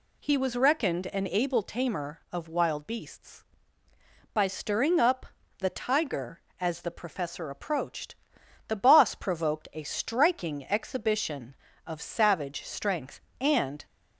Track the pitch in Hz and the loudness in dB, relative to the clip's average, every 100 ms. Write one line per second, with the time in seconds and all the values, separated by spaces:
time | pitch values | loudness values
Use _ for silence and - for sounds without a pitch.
0 | _ _ - 285 262 240 269 311 190 170 | _ _ 0 2 2 4 2 4 0 0
1 | 185 196 196 196 262 262 - 233 262 175 | -2 -4 0 0 2 0 0 -2 -2 -2
2 | 143 160 _ 175 160 165 170 151 151 226 | -4 -10 _ -8 -4 0 0 0 -4 -8
3 | 151 - - - _ _ _ _ _ _ | -8 -16 -20 -20 _ _ _ _ _ _
4 | _ - _ - 196 - - 208 294 349 | _ -20 _ 0 0 -2 -2 0 2 4
5 | 240 254 - _ _ _ 190 - - 277 | 4 2 -6 _ _ _ -4 -4 -2 0
6 | 294 143 120 - _ _ 180 170 175 - | 0 -4 -6 -10 _ _ -4 -2 -8 -8
7 | 165 - 175 - 156 139 - 302 143 - | -12 -6 -8 -6 -8 -8 -2 -2 -2 -8
8 | - - _ _ - - - 208 254 311 | -14 -16 _ _ -20 -20 -6 2 8 8
9 | 220 - - 160 156 156 - 160 151 - | 8 2 -4 0 0 -2 -6 -10 -8 -8
10 | - 233 330 - 165 143 - - - 254 | -4 2 2 2 -6 -6 -2 -2 -2 -2
11 | 214 214 - 143 120 - _ _ - 156 | 0 0 -2 -8 -10 -16 _ _ -12 -10
12 | - - 214 180 139 139 - - 214 175 | -8 2 2 2 -2 -8 -10 -6 -4 -4
13 | 131 - _ _ 277 277 135 147 - _ | -6 -16 _ _ 0 2 0 -6 -14 _
14 | _ | _